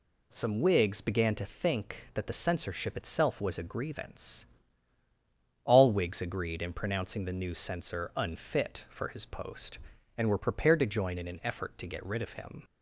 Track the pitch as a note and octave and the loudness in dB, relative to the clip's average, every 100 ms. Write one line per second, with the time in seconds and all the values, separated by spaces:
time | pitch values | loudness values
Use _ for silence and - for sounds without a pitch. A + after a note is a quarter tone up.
0 | _ _ _ - A2+ G#2+ E3+ E3 G#2+ G2 | _ _ _ -6 -2 0 4 6 4 2
1 | - G#2+ A2+ G#2+ G2 - F3 B2 - - | 0 2 2 0 -6 -2 0 0 -4 -12
2 | - - - - - E3+ - - - - | -6 -6 0 4 4 4 -2 -4 -6 -2
3 | - - D3+ - G2 F2 F2+ A2+ D3+ D3 | 2 4 4 2 -4 -2 -4 -6 -6 -8
4 | - - - - - _ _ _ _ _ | -10 -6 -4 -4 -8 _ _ _ _ _
5 | _ _ _ _ _ _ - B2+ C3+ G2+ | _ _ _ _ _ _ 6 8 8 6
6 | F2 - F2+ F#2+ E2+ E2 F2 - G#2 G2 | 0 -2 -4 -4 -4 -4 -6 -4 -2 -2
7 | F#2 A2 F#2 F#2 F2+ E2+ - F2+ - F2 | -2 -4 -4 -4 -2 2 2 2 -4 -4
8 | F2 - G2 D#2+ - D3 - - - - | -6 -4 -4 -6 -4 -4 -2 -8 -12 -8
9 | - A2+ - - - - - - - - | -8 -4 -6 -6 -10 -8 -10 -10 -16 -20
10 | _ - A2+ G2+ - - D#3 D#3+ A#2 G#2+ | _ -2 0 2 0 2 4 4 2 0
11 | F#2 F2+ F2 F2+ A#2+ - - - F2+ E2+ | -2 -4 -6 -6 -8 -6 -10 -8 -8 -8
12 | F2+ A2+ G#2+ - - - - _ | -6 -6 -6 -8 -12 -14 -18 _